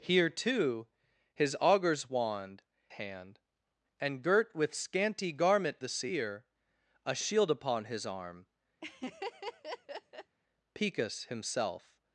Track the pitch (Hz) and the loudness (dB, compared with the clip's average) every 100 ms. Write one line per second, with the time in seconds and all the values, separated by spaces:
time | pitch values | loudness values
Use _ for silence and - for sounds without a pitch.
0 | - 180 165 - 226 254 147 113 113 _ | 6 6 6 2 0 2 2 0 -10 _
1 | _ _ _ - 143 - 151 202 175 147 | _ _ _ 0 0 4 6 6 4 0
2 | 127 127 113 104 98 98 _ _ _ - | 0 0 0 -2 -6 -14 _ _ _ -10
3 | 101 95 92 101 _ _ _ _ _ _ | -10 -10 -14 -20 _ _ _ _ _ _
4 | 143 135 160 202 226 160 147 - - 185 | -4 -2 2 2 2 0 -2 -2 -4 0
5 | 208 208 180 143 170 202 165 - 127 - | 0 0 -6 2 4 4 2 -4 -8 -6
6 | 127 165 110 104 _ _ _ _ _ _ | -4 -2 -4 -8 _ _ _ _ _ _
7 | 135 131 - 214 190 143 139 117 107 113 | -6 -4 2 2 4 2 0 -2 -2 -6
8 | 107 95 90 87 92 _ _ _ 320 - | -6 -8 -10 -14 -20 _ _ _ -18 -12
9 | 254 - 392 - 415 - 311 466 - 269 | -12 -8 -10 -10 -14 -12 -14 -14 -12 -16
10 | _ - - _ _ _ _ - 208 - | _ -20 -20 _ _ _ _ -4 -4 -2
11 | 110 - - 117 - 127 107 85 _ _ | -4 -6 -8 -8 -4 -2 -2 -4 _ _
12 | _ | _